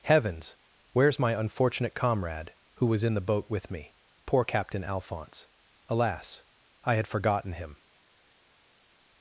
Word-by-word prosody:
"Heavens! 105 - +3 0.4
Where's 140 +3 +6
my 120 -3 +3
unfortunate 120 +2 +1
comrade 85 -10 -1 0.2
who 125 - +2
was 110 -1 +3
in 115 -1 +3
the 100 - 0
boat 105 +2 -1
with 100 -4 -4
me 80 -6 -11 0.3
poor - - +4
Captain 95 -3 -2
Alphonse? 95 0 -5 0.4
Alas, 115 -4 +1 0.4
I 120 - +3
had 110 0 +1
forgotten 100 -3 0
him!" 80 -3 -12
105 Hz, 130 wpm, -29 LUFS, 95-120 Hz, 0.4 s, Where's